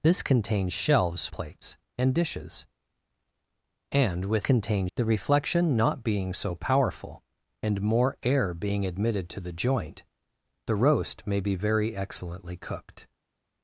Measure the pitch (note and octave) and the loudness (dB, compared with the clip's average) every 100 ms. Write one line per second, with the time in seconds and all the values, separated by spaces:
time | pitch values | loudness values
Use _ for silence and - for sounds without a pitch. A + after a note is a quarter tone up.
0 | D#3 F3+ - C3 - G#2 F#2 - - C3+ | 4 2 4 2 4 0 0 -2 2 4
1 | F2 F2 - - D#2+ - - - _ - | 4 0 -6 -6 -10 -8 -12 -12 _ 0
2 | C3 C3+ E3+ - D#2 - - _ _ _ | 0 2 -2 -4 -8 -12 -14 _ _ _
3 | _ _ _ _ _ _ _ _ _ C#3+ | _ _ _ _ _ _ _ _ _ 2
4 | A#2 F2 F#2+ G#2+ - B2+ - G2+ F#2 - | 2 0 0 0 2 2 2 0 0 -2
5 | A2 A2 - C#3+ - E3+ E3+ A#2 A#2+ C3+ | 0 0 2 0 2 0 2 4 2 0
6 | A2+ G2+ F#2 F#2 G2 F2 - C3+ A#2+ - | -2 -2 -2 -2 -4 -4 0 2 2 -2
7 | - - _ _ _ _ A2 G2 G#2 A2+ | -14 -14 _ _ _ _ -2 0 2 2
8 | B2+ - C3 C#3 G2 E2+ G2+ G#2 F#2+ F2 | 2 0 0 0 0 -2 -2 0 -2 0
9 | A2+ G#2 F2 - F2 E2+ A#2+ C3 - - | 0 0 -4 -8 -8 -4 -2 0 -4 -12
10 | _ _ _ _ _ _ - G#2 C3 B2 | _ _ _ _ _ _ -2 2 4 4
11 | E2+ - - G2+ G2 F#2 G#2 G#2+ G#2+ G2 | 0 -6 -2 -2 0 0 0 0 0 -4
12 | G2 - F2 F2 F2 F2+ - - - - | -6 -6 -8 -8 -10 -10 -8 -10 -10 -20
13 | - _ _ _ _ _ | -20 _ _ _ _ _